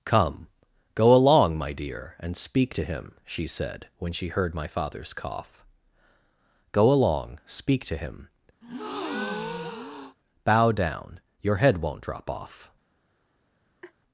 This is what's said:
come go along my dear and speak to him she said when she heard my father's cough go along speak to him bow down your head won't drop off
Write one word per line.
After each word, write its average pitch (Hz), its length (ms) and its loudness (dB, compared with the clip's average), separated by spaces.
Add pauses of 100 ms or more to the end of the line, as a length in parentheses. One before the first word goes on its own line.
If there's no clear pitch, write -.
come 85 420 2 (480)
go 117 180 8
along 127 440 6
my 73 160 -4
dear 67 460 -10
and 87 160 -6
speak - 380 0
to 85 100 -2
him 76 420 -8
she 85 200 -6
said - 420 -6 (100)
when 87 140 -6
she 87 160 -6
heard 87 260 -2
my 78 140 -6
father's - 440 -6
cough - 520 -10 (1080)
go 107 200 6
along 76 540 2
speak - 400 -2
to 78 120 -4
him 65 320 -12 (2250)
bow 113 280 4
down 85 480 -4 (200)
your 101 160 0
head 107 220 4
won't 78 240 -6
drop - 280 -8
off - 400 -12 (1400)